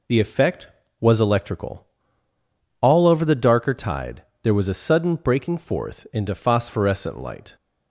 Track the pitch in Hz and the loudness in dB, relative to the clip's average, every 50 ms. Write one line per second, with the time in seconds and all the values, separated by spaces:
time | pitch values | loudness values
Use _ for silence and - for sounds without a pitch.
0 | _ _ 123 113 104 - - - 131 170 180 - - - _ _ _ _ _ _ | _ _ 0 0 0 0 0 0 0 0 0 -6 -20 -20 _ _ _ _ _ _
1 | 113 113 117 110 110 101 104 98 - - 95 - - - - - _ _ _ _ | 2 2 4 4 2 2 2 0 0 -4 -10 -10 -10 -12 -12 -16 _ _ _ _
2 | _ _ _ _ _ _ _ _ _ _ _ _ _ _ _ _ - 127 151 175 | _ _ _ _ _ _ _ _ _ _ _ _ _ _ _ _ 2 2 4 4
3 | 175 170 170 156 165 156 151 123 117 123 117 120 - 139 123 - - 101 76 67 | 4 4 2 2 2 0 0 2 4 2 2 2 0 -4 -6 -4 -6 -6 -6 -6
4 | 64 62 62 - _ _ _ _ _ 117 104 101 98 98 95 - - - 160 165 | -8 -10 -12 -16 _ _ _ _ _ 0 0 0 0 -2 -4 -6 0 0 0 0
5 | 165 175 170 - _ 131 123 139 - - 175 165 _ - 98 71 53 - - - | 2 -2 -4 -2 _ -2 -2 -2 -2 -6 -8 -8 _ -8 -6 -6 -6 -10 -12 -16
6 | _ - - 110 101 98 95 - - 123 120 120 - - - 107 101 98 95 - | _ -8 -6 -6 -4 -4 -8 -4 -2 0 0 0 -2 -4 -4 -2 0 0 0 -2
7 | - - - - 65 60 50 50 - - - _ _ _ _ _ _ _ | -6 -10 -10 -10 -12 -12 -14 -14 -18 -20 -20 _ _ _ _ _ _ _